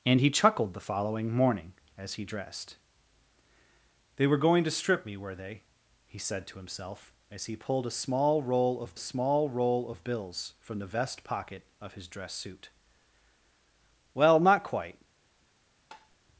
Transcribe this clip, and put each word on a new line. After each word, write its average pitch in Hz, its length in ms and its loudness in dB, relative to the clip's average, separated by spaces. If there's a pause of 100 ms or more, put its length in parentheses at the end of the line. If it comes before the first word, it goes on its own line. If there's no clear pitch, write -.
And 127 140 6
he 139 100 4
chuckled 135 440 4
the 98 60 -12
following 110 520 -2
morning 113 420 2 (240)
as 98 180 -10
he 107 100 -8
dressed. - 520 -10 (1400)
"They 135 100 2
were 143 120 4
going 165 260 4
to 156 80 0
strip - 340 0
me, 104 100 -10
were 98 200 -10
they," 95 260 -12 (460)
he - 100 -16
said 95 300 -6
to - 100 -16
himself, 95 560 -12 (160)
as 101 160 -10
he 110 100 -6
pulled 131 300 -2
a 120 60 -4
small 143 500 0
roll 127 400 0
of - 160 -12
small 143 520 0
roll 123 400 0
of 117 160 -14
bills 101 560 -6
from 107 180 -8
the 101 80 -6
vest 113 380 -4
pocket 98 400 -8 (160)
of 101 140 -14
his 92 120 -14
dress 92 280 -12
suit. - 360 -14 (1400)
"Well, 156 260 8
not 196 240 6
quite. 87 360 -6 (1400)